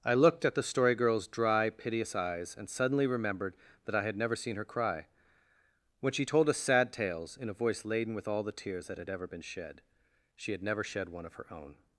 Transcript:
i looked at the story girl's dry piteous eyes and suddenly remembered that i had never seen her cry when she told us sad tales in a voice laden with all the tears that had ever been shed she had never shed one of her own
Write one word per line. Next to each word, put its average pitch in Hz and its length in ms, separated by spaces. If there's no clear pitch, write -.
i 120 120
looked 160 300
at 143 100
the 135 80
story 123 320
girl's 113 320
dry 110 420
piteous 113 460
eyes 87 420
and 104 100
suddenly 139 380
remembered 104 500
that 101 80
i 107 80
had 104 160
never 113 180
seen 113 200
her 107 100
cry 98 400
when 131 120
she 139 140
told 151 240
us 147 80
sad 127 380
tales 85 420
in 117 140
a 98 40
voice 113 300
laden 113 300
with 104 140
all 104 160
the 104 100
tears 92 340
that 87 100
had 87 120
ever 90 180
been 87 140
shed 80 400
she - 140
had 92 120
never 104 200
shed 95 260
one 85 160
of 82 80
her - 180
own 73 280